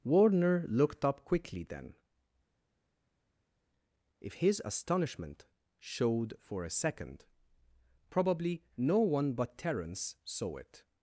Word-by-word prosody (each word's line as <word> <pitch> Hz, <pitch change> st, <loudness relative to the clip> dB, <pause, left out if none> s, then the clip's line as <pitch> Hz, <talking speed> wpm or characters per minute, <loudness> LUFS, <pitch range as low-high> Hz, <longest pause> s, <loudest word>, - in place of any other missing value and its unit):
Warner 180 Hz, -, +6 dB
looked 145 Hz, +5 st, +2 dB
up 140 Hz, 0 st, -1 dB
quickly 170 Hz, -, -2 dB
then; 70 Hz, -5 st, -13 dB, 2.2 s
if -, -, -13 dB
his 200 Hz, +4 st, +3 dB
astonishment 155 Hz, -, -3 dB, 0.3 s
showed 115 Hz, -1 st, -1 dB
for 95 Hz, -4 st, -7 dB
a 85 Hz, -, -9 dB
second, -, -, -3 dB, 0.8 s
probably 175 Hz, -2 st, 0 dB
no 165 Hz, -, +4 dB
one 145 Hz, -, +2 dB
but 125 Hz, 0 st, -4 dB
Terence 95 Hz, -, -4 dB
saw -, -, -5 dB
it. -, -, -17 dB
145 Hz, 105 wpm, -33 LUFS, 115-175 Hz, 2.2 s, Warner